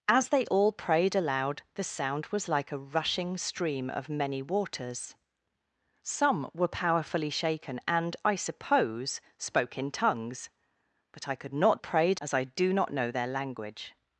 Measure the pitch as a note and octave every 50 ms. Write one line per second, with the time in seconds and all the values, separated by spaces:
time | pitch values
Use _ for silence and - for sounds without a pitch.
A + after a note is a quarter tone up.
0 | _ - A3 C4 B3+ - D4 C4+ A#3 - - G3 G3+ G#3+ G#3 - - - D#3+ E3
1 | F3+ F#3+ - G3 F3 D3 C3+ C3+ C3+ C#3 C#3+ - - _ _ - - - - -
2 | C#3 C3+ C#3+ D3+ D#3 - - G#3 - - D#3 C#3+ C#3 - D3 C3+ C#3 C3+ C#3+ D#3+
3 | D#3 - - - F3 F3 F#3 F3 - - - - F3+ D#3+ C#3+ C3 B2+ B2+ - -
4 | C3 - D3+ D3 C#3+ C#3 C#3 C3+ C3+ D3 F3+ G#3 G3 - - - C3 B2 B2 -
5 | - - - _ _ _ _ _ _ _ _ _ _ _ _ _ _ _ _ _
6 | _ - - - C#4+ D4 A#3 D3+ C3+ - - D#3+ F3+ E3+ - - F#3+ E3+ E3 E3
7 | D#3 - - E3 D#3 D3+ - - - D#3+ D#3+ D#3 - - B2+ B2+ _ - E3+ E3+
8 | E3 E3+ E3 - - G#3 G3+ F3+ - - - _ - - C#4+ C4+ D#3+ A2+ A2 A#2
9 | B2+ C#3 - - _ _ _ _ - - - D3 B2 B2 - D3 C#3 C#3+ - -
10 | A3 A3 D3+ A#2 A2+ A#2 B2+ - - - _ _ _ _ _ _ _ _ _ _
11 | _ _ - - - C#3+ C3+ - - C3+ C3+ C#3+ F3 A3 - - - - - D#3
12 | E3 F3+ F#3+ - - C3+ - C3 C3 C3 _ - F3+ F#3 F#3 G3 F#3+ - D3 C#3
13 | B2 A#2+ A#2+ B2+ A#2+ B2+ C3 C3+ C#3 C3+ B2 A#2 G#2+ G#2+ G#2+ - - - - _
14 | _ _ _